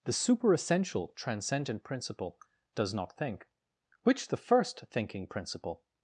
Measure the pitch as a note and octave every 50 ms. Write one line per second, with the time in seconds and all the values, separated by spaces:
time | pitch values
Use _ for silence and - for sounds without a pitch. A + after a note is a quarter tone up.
0 | _ - A#2+ - - - B3 A#3 - A3 F3 D#3 - - E3+ F3+ F#3+ - - G2
1 | E2+ - _ - - C3 A2+ G#2 G2+ - C#3+ C#3+ C#3+ C#3 A2+ G2 _ - C#3 B2+
2 | - - A2 - G2 F2 - _ - _ _ _ _ _ _ C#3 G#2+ F#2+ G2+ G#2
3 | F2+ - - - D3+ C3 G2+ - - _ _ _ _ _ _ _ _ _ _ _
4 | _ A#3+ C4 - - - - - - - A#3 B3+ - - - - - _ - B2
5 | G#2+ - - G2+ F#2 - - G#2 F2+ - - F2 - F2 E2+ _ _ _ _ _